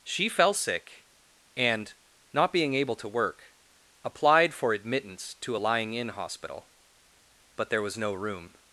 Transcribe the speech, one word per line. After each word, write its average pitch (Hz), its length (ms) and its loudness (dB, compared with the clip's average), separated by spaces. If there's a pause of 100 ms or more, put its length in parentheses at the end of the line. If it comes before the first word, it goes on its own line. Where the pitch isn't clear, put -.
She - 260 -4
fell 196 240 4
sick, - 540 -4 (480)
and, 117 380 0 (400)
not 160 180 4
being 156 220 2
able 131 220 0
to - 120 -12
work, 104 480 -2 (480)
applied 156 500 4
for 117 200 0
admittance 104 600 -6
to - 200 -6
a 110 60 0
lying 110 340 0
in 117 160 -6
hospital, 87 580 -10 (920)
but 113 120 -4
there 110 120 0
was 104 160 -6
no 107 160 -4
room. 95 460 -8 (140)